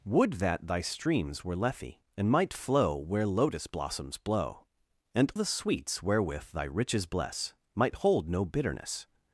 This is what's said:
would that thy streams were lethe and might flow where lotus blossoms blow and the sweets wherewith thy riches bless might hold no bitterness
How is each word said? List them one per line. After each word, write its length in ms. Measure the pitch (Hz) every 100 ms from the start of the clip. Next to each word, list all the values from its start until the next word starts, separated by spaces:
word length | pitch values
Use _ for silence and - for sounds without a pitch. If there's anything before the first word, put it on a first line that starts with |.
would 280 | 98 139 247
that 320 | 113 90 85
thy 160 | 85 87
streams 640 | - - 156 151 73 76
were 100 | 90
lethe 440 | 90 120 - 64 - _ -
and 140 | 101
might 240 | 147 190
flow 420 | - - 139 95 71
where 300 | 78 104 104
lotus 400 | 95 143 80 -
blossoms 500 | 82 69 - 69 -
blow 480 | - 107 67 - _ _ _ _ _
and 180 | 113 139 208
the 100 | 202
sweets 560 | - 208 - - -
wherewith 520 | 87 107 90 73 -
thy 100 | 82
riches 420 | 71 80 123 113 87
bless 480 | 90 69 - - _ _ 98
might 180 | 123 -
hold 320 | 196 160 80
no 180 | 87 92
bitterness 600 | 139 123 67 - - - _ _